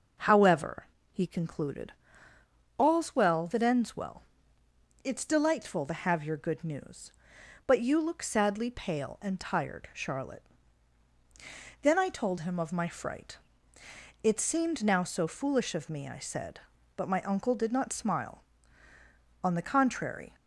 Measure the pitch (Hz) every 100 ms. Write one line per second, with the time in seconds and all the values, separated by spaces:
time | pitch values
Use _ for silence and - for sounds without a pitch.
0 | _ _ - 208 196 160 - - - _
1 | _ - 180 185 165 - 147 - - -
2 | _ - - - _ _ _ - 294 330
3 | 320 262 190 165 170 233 233 247 220 -
4 | 78 - - _ _ _ _ _ _ _
5 | 262 - - 311 302 320 - 180 139 165
6 | 185 170 151 151 170 156 165 147 - -
7 | - _ - - - - - 262 240 311
8 | 320 339 - 220 208 202 233 247 - 156
9 | 131 - 202 190 - 175 135 - - -
10 | - 135 127 - _ _ _ _ _ _
11 | _ _ _ - - - - - 285 349
12 | 381 - 208 180 160 175 160 175 170 -
13 | - - - - _ _ _ - - -
14 | - _ 220 214 - 330 330 311 214 185
15 | 175 - 160 - 277 269 - 170 143 151
16 | 139 120 - 135 87 - - _ _ -
17 | 151 185 190 196 247 226 226 254 - -
18 | 214 156 113 - _ _ _ _ - -
19 | - _ _ _ 185 170 - 269 262 -
20 | 143 - - _